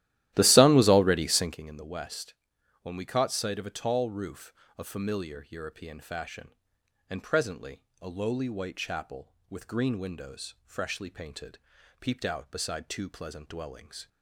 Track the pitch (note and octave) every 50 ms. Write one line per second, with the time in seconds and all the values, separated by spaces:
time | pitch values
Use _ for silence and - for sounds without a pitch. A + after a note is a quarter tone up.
0 | _ _ _ _ _ _ _ - G2 - - B2+ C3 D3 D3+ C3+ A2 G#2 G2 G2+
1 | F#2+ F#2 F2+ D#2+ D#2 C#2+ - - F#2 E2 D2+ - D#2 D#2 D2+ D2 D2+ D#2 F2 E2
2 | D2 D2 - - - - _ _ _ _ _ _ _ _ _ _ _ F2 F2+ F2+
3 | F#2 - - B2+ C3 - - - - G#2+ G2+ G2+ G2 - _ - - A#2 A#2+ B2+
4 | B2 A2+ G2+ G2+ G2+ E2 D2 - - - _ _ _ _ _ - - - - G2+
5 | G2 G#2 G#2+ G2+ F#2 D#2 D2 C#2+ C#2 _ E2 D#2+ D#2 D#2 _ - E2+ E2 D#2 D#2
6 | - - F2 E2 D#2 - - - - - _ _ _ _ _ _ _ _ _ _
7 | _ _ G2 F#2 - - - D#3 C#3 G#2+ E2 A#1+ A#1+ C2+ C#2 _ _ _ _ _
8 | F2 F#2 F2 F#2+ G#2 A2 B2 B2+ C3 B2 A2 F#2+ F#2 F#2 - - - - F2+ D#2
9 | D2+ - C2+ C2+ - _ _ _ _ _ F#2+ F2+ - - G#2+ A#2 B2+ C3 A#2 F#2+
10 | F#2+ F#2+ F2 D#2 C#2 C2+ C2+ - - - - _ _ _ - - F#2+ F2 - -
11 | G2+ F2 _ - F2 D2+ C#2+ - - - - - _ _ _ _ _ _ _ _
12 | - B2 B2 - - F#2 D#2+ C#2+ C2 _ - - - - E2+ D#2 D#2 _ - -
13 | G2 F2+ - - F2+ D#2+ D2+ D#2 D2 _ F2 E2 D#2+ C#2+ B1+ C2 - D2+ - -
14 | - _ _ _